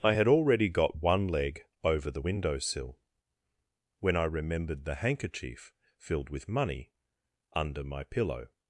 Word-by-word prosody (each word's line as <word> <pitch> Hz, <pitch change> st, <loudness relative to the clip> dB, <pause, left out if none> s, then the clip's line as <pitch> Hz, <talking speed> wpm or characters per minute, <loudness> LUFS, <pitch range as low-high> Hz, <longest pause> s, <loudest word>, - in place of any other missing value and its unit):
I 110 Hz, 0 st, +6 dB
had 105 Hz, +1 st, +4 dB
already 130 Hz, -8 st, +7 dB
got 80 Hz, -2 st, +1 dB
one 95 Hz, +3 st, +4 dB
leg 70 Hz, -5 st, -2 dB, 0.2 s
over 75 Hz, -2 st, +2 dB
the -, -, -6 dB
window 90 Hz, -5 st, -1 dB
sill, 65 Hz, -1 st, -3 dB, 1.0 s
when 95 Hz, -2 st, +3 dB
I 85 Hz, -, +3 dB
remembered 80 Hz, -2 st, -3 dB
the 70 Hz, -2 st, -4 dB
handkerchief 70 Hz, -, -4 dB, 0.3 s
filled 70 Hz, -, -4 dB
with -, -, -9 dB
money 65 Hz, -2 st, -2 dB, 0.6 s
under 75 Hz, -2 st, -2 dB
my 70 Hz, 0 st, -8 dB
pillow. -, -, -3 dB
80 Hz, 145 wpm, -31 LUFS, 70-95 Hz, 1.0 s, already